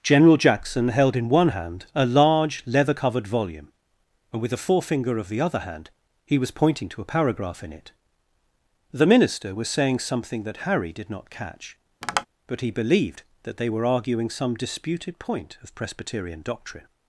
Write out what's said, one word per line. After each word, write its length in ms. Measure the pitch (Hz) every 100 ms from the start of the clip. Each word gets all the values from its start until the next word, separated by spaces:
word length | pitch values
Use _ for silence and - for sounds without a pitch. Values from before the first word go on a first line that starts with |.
General 340 | - 147 165 156
Jackson 500 | 151 104 - 131 120
held 260 | 117 135
in 140 | 123 117
one 200 | 151 175
hand 380 | 98 85 87 -
a 120 | - 127
large 580 | 131 151 156 156 - -
leather 280 | 131 143
covered 340 | 143 131 120 101
volume, 460 | 117 98 76 73 _ _ _ _ _ _
and 80 | 117
with 120 | 113
the 60 | 117
forefinger 600 | - 185 - 147 123 113
of 100 | 95
the 140 | 107
other 180 | 165 98
hand 300 | 87 80 78 _ _ _
he 140 | _ 143
was 140 | 127
pointing 360 | - 156 143 -
to 120 | -
a 40 | 98
paragraph 580 | 160 147 110 92 85
in 100 | 82
it. 200 | 78 - _ _ _ _ _ _ _ _ _ _
The 160 | 127 156
minister 480 | 247 165 - 101 98
was 120 | 117
saying 320 | - 135 127
something 440 | - 127 110 117
that 240 | 107 - -
Harry 240 | 196 85
did 180 | 82 104
not 220 | 98 -
catch, 460 | - 98 - - - _ _ - - - _ _
but 140 | 120
he 100 | 120
believed 540 | 113 113 190 107 - _ _
that 160 | - 110
they 120 | 120
were 160 | 110 120
arguing 440 | 127 113 117 113
some 240 | - 127
disputed 640 | 117 120 - 160 165 - 170
point 400 | - 180 78 -
of 120 | -
Presbyterian 680 | - 104 - - 113 87 80
doctrine. 480 | 80 117 - 85 _ _